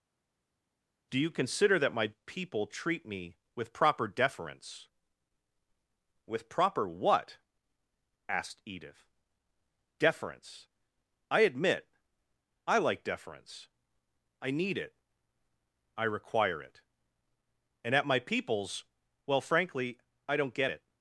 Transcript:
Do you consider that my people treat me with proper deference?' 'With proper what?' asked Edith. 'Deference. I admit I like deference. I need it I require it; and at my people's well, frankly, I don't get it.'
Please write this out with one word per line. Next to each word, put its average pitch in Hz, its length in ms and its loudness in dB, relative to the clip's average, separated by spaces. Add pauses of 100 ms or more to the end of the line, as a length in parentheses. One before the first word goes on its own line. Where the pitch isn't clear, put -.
(1080)
Do 127 80 -2
you 156 120 2
consider 180 500 2
that 135 140 2
my 110 200 0 (120)
people 147 400 -6
treat - 400 -6
me 92 300 -10 (200)
with 117 180 -8
proper 147 340 2
deference?' 85 800 -4 (1400)
'With - 240 -6
proper 160 380 0
what?' 131 500 0 (880)
asked - 360 -4
Edith. 82 420 -14 (920)
'Deference. - 680 -2 (640)
I 170 100 6
admit 147 460 2 (800)
I 208 100 4
like 120 260 2
deference. - 640 -10 (760)
I 135 100 -2
need 170 260 -2
it 78 180 -8 (1040)
I 113 60 -2
require 104 580 0
it; - 200 -20 (1000)
and 117 100 0
at 143 120 4
my 131 140 2
people's 117 680 -4 (400)
well, 135 160 2
frankly, 139 560 -2 (300)
I 143 80 0
don't 143 180 0
get - 180 0
it.' - 140 -8 (180)